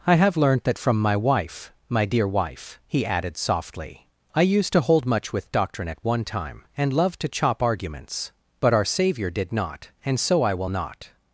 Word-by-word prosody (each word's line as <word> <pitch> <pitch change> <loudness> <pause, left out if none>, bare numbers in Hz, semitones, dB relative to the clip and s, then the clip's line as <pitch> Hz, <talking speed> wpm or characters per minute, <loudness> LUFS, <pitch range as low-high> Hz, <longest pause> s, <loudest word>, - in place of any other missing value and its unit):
I 175 - +8
have 195 +2 +5
learnt 135 -5 +3
that 125 - 0
from 120 -4 +2
my 105 -1 +2
wife 100 - -1 0.2
my 110 -2 +2
dear 110 0 +1
wife," 95 -4 -4
he - - 0
added 90 -2 -2
softly. - - -4 0.3
"I 160 - +4
used 195 +1 +3
to 180 - +6
hold 160 -4 +4
much 115 -4 -1
with - - -5
doctrine 85 - -2
at 80 -1 -11
one 115 0 0
time, 100 - -7
and 140 -1 0
loved 170 +5 +1
to 155 - -2
chop 130 - 0
arguments; 100 - -3 0.3
but 120 - +5
our 105 -3 +4
Saviour 185 - +1
did 90 +1 -5
not, 105 -8 -5 0.2
and 135 -1 0
so 175 +4 +3
I 100 - +2
will 95 0 -4
not." 95 -1 -6
115 Hz, 200 wpm, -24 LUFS, 95-150 Hz, 0.3 s, I